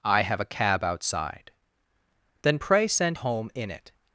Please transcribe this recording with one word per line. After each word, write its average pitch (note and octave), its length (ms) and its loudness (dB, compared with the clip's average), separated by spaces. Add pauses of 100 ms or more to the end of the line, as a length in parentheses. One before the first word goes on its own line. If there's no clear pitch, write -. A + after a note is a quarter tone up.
"I G#2 200 4
have F#2+ 160 -2
a G2+ 60 -2
cab G2 380 0
outside." E2+ 680 -6 (880)
"Then D3 160 2
pray G#3 300 2
send E3+ 300 0
home A2+ 400 -4
in A2 160 -6
it. - 220 -14 (220)